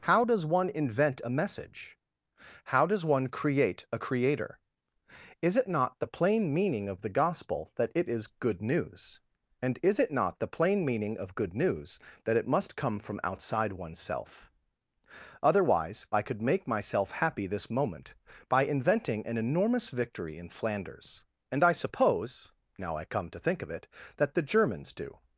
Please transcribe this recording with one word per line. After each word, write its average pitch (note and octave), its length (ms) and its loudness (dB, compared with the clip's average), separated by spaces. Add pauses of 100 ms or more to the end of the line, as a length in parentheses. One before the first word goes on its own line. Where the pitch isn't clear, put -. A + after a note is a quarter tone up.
How G#3 200 6
does A3 220 2
one F3+ 240 2
invent C#3 560 2
a A#2+ 40 -2
message? - 680 -6 (640)
How C3+ 220 4
does F#3 180 0
one C3+ 240 2
create C3+ 640 0
a A#2 80 -4
Creator? B2+ 640 -2 (840)
Is F3+ 140 2
it C4 100 2
not D3+ 320 0
the A2+ 80 -2
plain F#3+ 480 2
meaning C#3+ 340 2
of F#2+ 140 -6
the A2 60 -4
Gospel A2+ 640 -2
that A#2 220 0
it E3+ 120 0
is A2+ 200 -2
good G#2 340 -2
news? - 560 -4 (420)
And B2+ 220 -2
is G#3 160 4
it B3+ 140 2
not G2+ 260 0
the A2 80 -2
plain F#3 380 2
meaning A2 340 -2
of F#2+ 160 -8
good F#2+ 180 -2
news G2+ 460 -2 (280)
that A2+ 100 2
it A2+ 100 2
must D#3 300 0
come G#2+ 240 -4
from G#2 240 -8
outside G2 480 -2
oneself? - 800 -10 (880)
Otherwise A#2 680 2
I G#2 100 2
could G#2+ 180 -2
make C3+ 280 0
myself G#2 420 0
happy G#2+ 380 -2
this G2 200 -4
moment, A2 460 -4 (340)
by C3+ 180 4
inventing C#3+ 600 0
an A#2 100 -2
enormous F3+ 520 0
victory F2+ 500 -6
in F2 100 -10
Flanders. - 760 -6 (260)
And D3 140 4
I F3 80 6
suppose - 800 0 (260)
(now E2+ 180 -4
I D#2+ 80 -6
come F2 260 -4
to F#2 100 -10
think E3+ 220 -2
of D2+ 80 -10
it) - 180 -8 (300)
that C#3+ 160 0
the E3+ 80 2
Germans C#3 500 2
do. - 260 -8 (180)